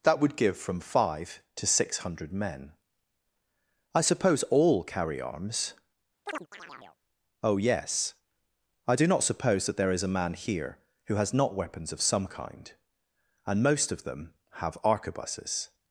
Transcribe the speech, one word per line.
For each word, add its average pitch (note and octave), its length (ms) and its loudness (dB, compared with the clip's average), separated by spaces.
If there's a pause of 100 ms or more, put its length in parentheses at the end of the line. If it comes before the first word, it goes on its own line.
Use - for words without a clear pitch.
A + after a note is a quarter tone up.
"That D#3+ 160 4
would C#3+ 160 4
give G2+ 220 4
from F2+ 220 -4
five F2 600 0 (140)
to - 120 -4
six - 320 2
hundred E2 340 -8
men. D#2+ 400 -6 (1200)
I D#3+ 80 4
suppose E3+ 420 2
all C3+ 400 4
carry D#2 380 -4
arms?" D2 520 -6 (1700)
"Oh, G#2+ 140 2
yes. G2+ 560 -2 (760)
I B2 80 4
do D3+ 120 4
not F3 160 4
suppose A2 420 2
that G#2 120 -2
there F#2+ 140 2
is F#2 120 0
a G2 40 -2
man F#2 260 0
here F2 460 -4 (280)
who G#2+ 80 0
has G2+ 180 0
not B2+ 220 0
weapons F2 360 -6
of D#2 100 -8
some G2 260 0
kind, - 440 -14 (760)
and G2+ 160 0
most C#3+ 300 2
of F2+ 120 -6
them C#2+ 300 -10 (200)
have - 300 -6
arquebuses. - 880 -2 (220)